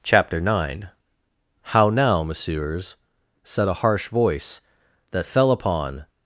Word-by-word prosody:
CHAPTER 80 - +4
nine 90 -2 -2 0.7
"How 110 -1 +4
now, 115 -8 +3
messieurs?" 80 +2 -5 0.5
said 105 - -1
a 95 +4 -2
harsh 105 -3 +2
voice, 115 -11 0 0.5
that - - -3
fell 130 0 +4
upon 80 - -2
95 Hz, 115 wpm, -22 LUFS, 80-110 Hz, 0.7 s, CHAPTER